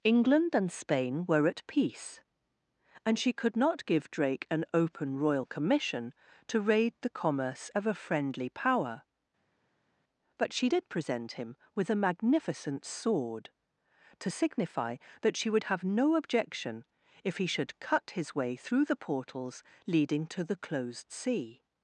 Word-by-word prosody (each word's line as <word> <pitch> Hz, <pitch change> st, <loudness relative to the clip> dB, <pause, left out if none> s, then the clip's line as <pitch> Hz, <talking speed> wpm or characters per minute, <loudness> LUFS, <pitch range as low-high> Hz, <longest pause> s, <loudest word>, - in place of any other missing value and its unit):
England 260 Hz, +8 st, +6 dB
and 190 Hz, -7 st, +3 dB
Spain 145 Hz, +2 st, -1 dB
were 155 Hz, -2 st, +5 dB
at 175 Hz, -, -1 dB
peace, 285 Hz, 0 st, -1 dB, 0.8 s
and 225 Hz, 0 st, +3 dB
she 250 Hz, +3 st, +3 dB
could 230 Hz, -1 st, -1 dB
not 300 Hz, +7 st, +3 dB
give 160 Hz, -6 st, +1 dB
Drake 135 Hz, -4 st, -1 dB
an 160 Hz, 0 st, 0 dB
open 155 Hz, -5 st, +1 dB
royal 145 Hz, -3 st, +2 dB
commission 150 Hz, -, 0 dB, 0.4 s
to 225 Hz, -, +2 dB
raid 220 Hz, +2 st, +4 dB
the 250 Hz, -, -2 dB
commerce 140 Hz, -, -2 dB
of 205 Hz, +1 st, 0 dB
a 220 Hz, -, +3 dB
friendly 140 Hz, -8 st, -2 dB
power; 255 Hz, -, 0 dB, 1.3 s
but -, -, 0 dB
she 250 Hz, -, +3 dB
did 355 Hz, +7 st, +2 dB
present 120 Hz, -9 st, -4 dB
him 120 Hz, -1 st, -9 dB, 0.2 s
with 200 Hz, -1 st, -1 dB
a 220 Hz, -, +3 dB
magnificent 200 Hz, -, +1 dB
sword, 120 Hz, -, -2 dB, 0.7 s
to -, -, -3 dB
signify 180 Hz, -, -1 dB, 0.2 s
that 220 Hz, -, +3 dB
she 225 Hz, -, 0 dB
would 220 Hz, 0 st, +3 dB
have 190 Hz, -2 st, -1 dB
no 250 Hz, +12 st, +4 dB
objection 220 Hz, -, -1 dB, 0.4 s
if 190 Hz, -3 st, -2 dB
he 190 Hz, -2 st, 0 dB
should 155 Hz, -4 st, -2 dB
cut 310 Hz, -1 st, 0 dB
his 170 Hz, -6 st, -5 dB
way 125 Hz, -3 st, -1 dB
through 255 Hz, -, +2 dB
the 300 Hz, -3 st, +1 dB
portals 130 Hz, -, -6 dB, 0.2 s
leading 155 Hz, -3 st, +2 dB
to 180 Hz, +3 st, -5 dB
the 200 Hz, +4 st, -3 dB
'closed 125 Hz, -6 st, -6 dB
sea.' 130 Hz, -, -3 dB
175 Hz, 150 wpm, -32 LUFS, 140-230 Hz, 1.3 s, England